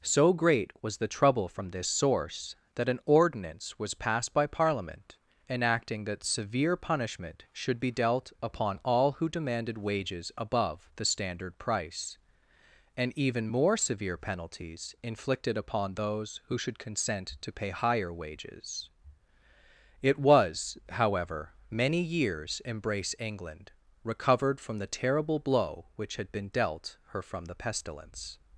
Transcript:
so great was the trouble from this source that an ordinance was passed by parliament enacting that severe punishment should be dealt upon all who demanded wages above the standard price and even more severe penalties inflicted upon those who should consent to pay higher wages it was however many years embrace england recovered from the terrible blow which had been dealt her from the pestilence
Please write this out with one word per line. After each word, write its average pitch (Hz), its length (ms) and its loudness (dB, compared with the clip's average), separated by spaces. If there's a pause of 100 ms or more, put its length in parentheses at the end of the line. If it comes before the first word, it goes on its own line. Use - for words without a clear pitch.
so 165 320 6
great 160 380 4 (100)
was 110 160 -4
the 113 100 0
trouble 127 400 4
from 95 220 -8
this 90 180 -4
source - 680 0 (200)
that 120 140 0
an 123 160 -2
ordinance 143 720 2
was 107 160 -4
passed 117 400 -2
by 147 140 4
parliament 135 720 -2 (300)
enacting 117 580 0
that 104 180 -4
severe 127 540 0
punishment 113 760 -4
should - 260 -2
be 123 140 0
dealt 120 400 0 (100)
upon 107 440 -2
all 131 280 4
who 160 140 -2
demanded 120 500 -4
wages 101 600 -2
above 107 580 -2
the - 80 -8
standard 90 540 -4
price - 600 -4 (760)
and 123 220 0
even 123 320 0
more 135 280 4
severe 104 400 -2
penalties 85 880 -8
inflicted 120 560 -2
upon 101 380 -2
those 107 520 -4
who 127 120 -2
should - 180 -4
consent 104 640 -4
to - 100 -10
pay 101 200 -6
higher 107 420 0
wages - 760 -12 (1120)
it 135 160 4
was 131 580 6 (120)
however 87 640 0 (180)
many 139 320 2
years 127 600 0
embrace 107 560 -2
england 98 520 -8 (320)
recovered 131 580 2
from 113 160 -6
the 98 100 -4
terrible 151 520 0
blow 104 560 2
which - 220 -8
had 101 140 -6
been 101 180 -6
dealt 92 480 -2 (100)
her 95 160 -6
from 87 220 -8
the 87 100 -10
pestilence - 840 -8 (200)